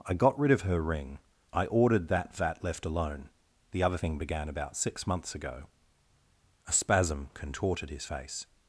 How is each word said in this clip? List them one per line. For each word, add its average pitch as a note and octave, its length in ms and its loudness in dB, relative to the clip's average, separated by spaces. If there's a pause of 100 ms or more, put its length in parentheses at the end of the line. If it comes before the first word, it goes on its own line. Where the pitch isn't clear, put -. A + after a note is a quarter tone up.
I G2 80 -2
got B2 260 4
rid C#3+ 120 4
of C3 100 6
her F2+ 200 2
ring. D2 380 -4 (340)
I F2+ 140 2
ordered A2+ 400 6
that F2+ 280 0
vat E2 280 -2
left F2 220 -4
alone. D#2 440 -2 (420)
"The F2+ 120 0
other F2+ 140 2
thing D#2+ 240 -2
began D#2 300 -4
about C#2+ 280 -8
six - 320 -4
months F2+ 260 -4
ago." C#2+ 340 -10 (1000)
A - 40 -4
spasm D#2+ 640 2
contorted D#2+ 560 -4
his D2 160 -10
face. - 440 -10 (220)